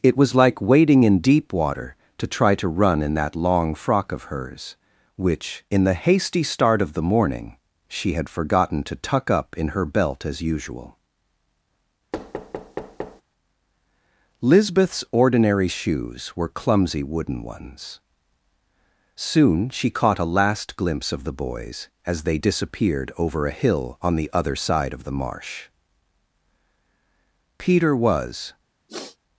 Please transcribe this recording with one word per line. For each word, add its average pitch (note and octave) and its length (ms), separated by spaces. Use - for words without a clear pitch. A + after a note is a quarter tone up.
It B2+ 140
was B2+ 160
like B2+ 280
wading C3+ 420
in G2+ 160
deep C#3 340
water C#2+ 420
to - 100
try G#2 280
to G2 120
run E2+ 340
in D2+ 120
that D2+ 220
long E2+ 400
frock G2+ 360
of C2+ 140
hers, C2 500
which, - 540
in G2 140
the F#2 100
hasty E3+ 480
start A2+ 400
of D#2 120
the D#2+ 80
morning, D#2 560
she - 260
had D#2 160
forgotten E2 560
to - 100
tuck - 340
up E2+ 280
in D#2+ 120
her F#2 160
belt D#2 400
as D2+ 160
usual. C#2 560
Lisbeth's F#3 720
ordinary A2+ 560
shoes B1+ 640
were E2+ 140
clumsy F#2 540
wooden C#2 400
ones. - 580
Soon A2+ 540
she B2 220
caught G#2 280
a E2+ 60
last G2 520
glimpse E2 360
of C#2 120
the D2 80
boys B1 560
as E2+ 160
they D#2+ 160
disappeared D#2 840
over D#2 280
a C#2 60
hill C#2+ 480
on F2 140
the D#2 180
other D2 220
side D2 380
of C2 120
the C#2 80
marsh. - 560
Peter E3 360
was D#2+ 600